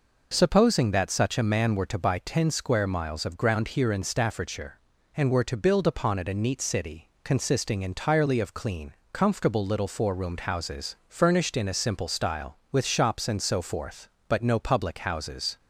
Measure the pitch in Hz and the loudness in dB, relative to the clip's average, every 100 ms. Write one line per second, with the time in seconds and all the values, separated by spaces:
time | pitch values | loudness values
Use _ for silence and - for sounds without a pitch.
0 | _ _ _ - 180 190 233 190 117 98 | _ _ _ 2 6 8 6 4 4 2
1 | 90 - 104 - 107 107 113 101 92 92 | 2 2 2 2 2 4 2 2 0 0
2 | 98 90 - 165 160 - - 113 98 92 | 0 -2 -2 0 2 0 0 2 2 0
3 | 80 78 95 85 117 110 110 - 123 101 | -2 -4 -6 0 0 2 0 0 0 0
4 | 92 - 113 - - - 71 - _ _ | -2 -2 -2 -2 -8 -8 -12 -16 _ _
5 | _ - 139 127 120 117 180 196 170 - | _ 0 2 2 0 0 2 4 0 0
6 | 117 98 90 98 113 135 - 107 82 80 | -2 0 -2 -2 -2 -2 -2 -4 -4 -12
7 | _ _ - 135 - 131 - 101 95 90 | _ _ -2 -2 2 -2 0 -4 -4 -4
8 | - 156 143 123 101 - 120 85 71 - | 0 2 2 0 -2 -4 -6 -6 -10 -16
9 | _ - 202 190 156 107 98 104 98 - | _ 0 0 2 0 0 0 -2 -2 -2
10 | 107 92 90 87 - 87 - 76 - - | -2 0 -4 -4 -4 -4 -4 -8 -10 -14
11 | _ - 170 180 160 131 98 92 120 95 | _ 2 4 4 0 -2 -2 -2 -2 -2
12 | 85 - 95 80 67 - _ 139 - - | -4 -2 -2 -4 -8 -16 _ -2 0 2
13 | 123 - - 104 - 98 - 85 71 - | 2 0 -4 -2 0 -2 -2 -6 -8 -14
14 | - _ _ 107 120 113 - 127 95 - | -20 _ _ 0 2 0 2 0 0 -6
15 | 98 80 76 65 - - | -6 -6 -6 -8 -8 -8